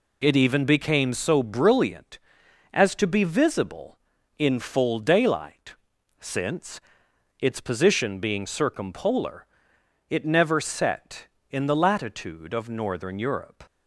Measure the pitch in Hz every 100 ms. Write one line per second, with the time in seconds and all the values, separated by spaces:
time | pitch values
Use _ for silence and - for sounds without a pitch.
0 | _ _ 147 139 131 143 135 147 - 151
1 | 131 117 - 151 113 107 180 262 131 82
2 | _ - _ _ _ _ _ - 190 -
3 | 196 208 185 175 320 233 98 80 69 _
4 | _ _ _ _ 147 127 - 135 123 113
5 | 107 185 247 92 76 _ - - _ _
6 | _ _ - 107 90 - - - _ _
7 | _ _ _ _ 131 - - 117 180 -
8 | 110 95 107 101 98 - 139 - 95 -
9 | 202 254 85 - _ _ _ _ _ _
10 | _ 156 156 160 160 156 - - 143 -
11 | _ - - _ _ 135 139 151 180 208
12 | 113 - 95 80 80 117 113 113 107 90
13 | 92 98 123 107 - _ - _